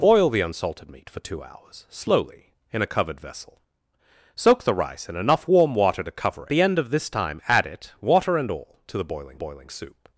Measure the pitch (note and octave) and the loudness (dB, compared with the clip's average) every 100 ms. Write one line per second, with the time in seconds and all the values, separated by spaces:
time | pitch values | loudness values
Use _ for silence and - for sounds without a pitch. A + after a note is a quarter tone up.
0 | F#3+ A3 E3+ A2+ E2+ E2 G#2 - C#2+ C2 | 6 6 4 2 -2 -4 -6 -6 -18 -20
1 | - - - D#2 C2 - _ - _ - | -18 -16 -12 -12 -12 -20 _ -20 _ -12
2 | - E3+ - - _ _ _ A2+ G#2 - | 0 0 0 -14 _ _ _ -4 -2 -2
3 | E2 D2+ C#2 - - _ _ _ _ _ | -4 -6 -14 -16 -20 _ _ _ _ _
4 | _ _ _ - A3+ B3 - F#2 C#2+ C2+ | _ _ _ 0 4 4 2 -2 -4 -6
5 | - E2+ G#2+ D#3 - F3+ D#3 A2+ G2 F2+ | -10 -4 0 0 4 4 4 4 2 0
6 | E2 - G2+ - - D3+ F#3+ F3+ B2 D3+ | -10 -4 -4 -4 -4 0 2 0 -2 -4
7 | - A2+ E2+ D2+ - A#2 C#2+ D#2 - _ | -4 -4 -4 -6 2 2 2 -10 -20 _
8 | G#2+ F3+ F3+ E3+ B2 D#2 - _ - G#2+ | 2 2 2 -2 -2 -6 -10 _ -10 -8
9 | D#2 D2+ C#2 C#2 D2+ C#2 C2+ - - _ | -6 -8 -12 -12 -12 -12 -18 -16 -16 _
10 | _ | _